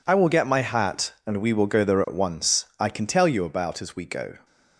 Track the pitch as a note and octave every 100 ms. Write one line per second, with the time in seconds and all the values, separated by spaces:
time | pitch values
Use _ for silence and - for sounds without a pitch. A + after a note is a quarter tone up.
0 | - G3 E3+ D#3+ B2+ C3 A#2 A#2 G2 -
1 | - _ - G2+ A2 G#2+ G2+ A2 G2+ G2
2 | F#2 E2+ F#2 D#2+ - - - _ G#2 -
3 | G#2+ F#3 F3+ A2+ E2+ F2+ F2 - F#2 -
4 | F2 C2 G1+ - _ _ _